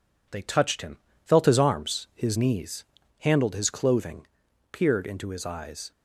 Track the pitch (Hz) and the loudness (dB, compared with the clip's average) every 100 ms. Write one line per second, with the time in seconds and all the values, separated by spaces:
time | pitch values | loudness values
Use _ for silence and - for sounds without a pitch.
0 | _ _ _ 104 - - 139 - 82 73 | _ _ _ -12 -2 0 0 -4 -10 -16
1 | _ _ - 160 151 123 143 87 - - | _ _ 4 6 6 6 4 0 -6 -10
2 | - - 117 107 127 104 - - _ _ | -10 -6 -4 0 0 0 -4 -14 _ _
3 | _ _ 156 151 120 95 104 - 131 123 | _ _ 2 2 2 -2 -4 0 2 2
4 | 90 76 _ _ _ _ _ - 165 107 | -2 -14 _ _ _ _ _ -2 0 0
5 | 98 95 101 92 90 85 76 73 - _ | -4 -8 -8 -8 -8 -10 -12 -14 -16 _